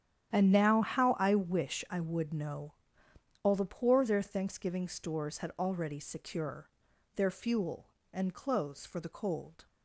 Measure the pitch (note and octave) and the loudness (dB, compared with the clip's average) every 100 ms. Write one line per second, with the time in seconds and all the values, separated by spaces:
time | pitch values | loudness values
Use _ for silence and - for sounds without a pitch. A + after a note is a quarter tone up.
0 | _ _ _ G#3 G3 G3+ G#3 A3 A3 - | _ _ _ 4 8 8 6 4 2 2
1 | B3+ - F#3+ G#3 F3 F3+ C#3 - - F3+ | 2 4 2 2 2 -2 -2 -6 -6 -4
2 | E3 E3 D#3 D#3 D3+ D3 D3 _ _ _ | -2 -2 -2 -4 -6 -6 -10 _ _ _
3 | _ - _ _ G3+ G3 G3 - A#3+ C4 | _ -20 _ _ 0 0 -2 0 4 4
4 | B3 G3+ G3+ G3 F#3+ - F#3 F#3 F3+ - | 4 0 0 -4 -4 -4 -4 -4 -6 -6
5 | E3+ D#3 D3 - F3 - F#3 F#3 D#3+ D3 | -4 -4 -4 -6 -10 -4 -4 -2 -4 -6
6 | - - - E3+ D3+ C3 - _ _ _ | -10 -12 -8 -4 -4 -8 -16 _ _ _
7 | _ - G3 - A#3 A#3 E3+ - - _ | _ 0 0 0 -2 -2 -2 -6 -14 _
8 | _ F3+ F#3+ - - G#3 D3 C#3 - F3 | _ -4 -4 -4 -2 0 -2 -8 -10 -10
9 | D#3+ - G#3 D3+ C#3 E3 - _ | -10 -6 -4 -4 -6 -20 -20 _